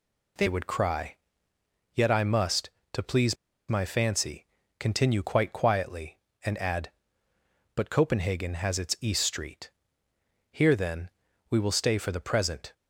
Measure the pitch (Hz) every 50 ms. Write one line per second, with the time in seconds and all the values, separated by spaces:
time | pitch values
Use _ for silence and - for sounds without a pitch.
0 | _ _ _ _ _ _ _ - 202 190 90 90 - - - - 104 87 82 76
1 | 73 - - _ _ _ _ _ _ _ _ _ _ _ _ _ _ _ _ -
2 | 117 113 117 107 107 104 110 110 98 90 - - - - _ _ _ _ - -
3 | 101 - - 131 123 117 107 _ _ _ _ _ _ - 113 101 95 - - 117
4 | 117 113 104 - - 78 73 - _ _ _ _ _ _ _ _ - 117 104 -
5 | 131 131 117 101 92 - - 117 110 - - - - 117 104 98 90 - 90 85
6 | 80 80 _ _ _ _ _ _ - 104 101 - 95 92 87 87 82 - _ _
7 | _ _ _ _ _ _ _ _ _ _ _ _ _ _ _ - 107 - - 143
8 | - - - 101 85 98 95 85 90 87 87 82 98 98 92 92 90 - - _
9 | - 110 95 - - - - - 76 71 - _ - - _ _ _ _ _ _
10 | _ _ _ _ _ _ _ _ _ _ _ - 151 160 143 101 92 85 82 85
11 | 87 - _ _ _ _ _ _ _ _ 120 113 101 104 - - - 123 110 104
12 | - - 87 87 - - - 113 95 87 80 - - - - _ _